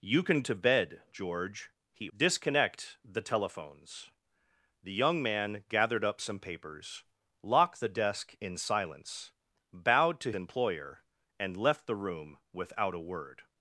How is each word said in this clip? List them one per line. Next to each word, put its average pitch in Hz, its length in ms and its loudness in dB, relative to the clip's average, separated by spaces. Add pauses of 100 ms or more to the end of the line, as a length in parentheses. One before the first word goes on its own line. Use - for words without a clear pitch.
"You 120 200 2
can 165 180 4
to 123 160 -2
bed, 117 460 4 (100)
George," 92 580 -4 (220)
he. 101 200 -12
"Disconnect 143 920 2
the 104 160 -4
telephones." 78 880 -4 (720)
The 95 100 -10
young 143 300 2
man 104 460 -2
gathered 110 340 4
up 104 160 0
some 101 220 -6
papers, 80 640 -12 (360)
locked 151 380 2
the 120 80 -2
desk 101 540 -2
in 90 160 -6
silence, 85 720 -4 (420)
bowed 131 480 2
to 120 120 -2
employer, 90 680 -4 (340)
and 95 200 -6
left 139 280 0
the 113 120 -2
room 82 420 -6 (140)
without 90 420 -2
a 82 100 -8
word. 80 380 -10 (180)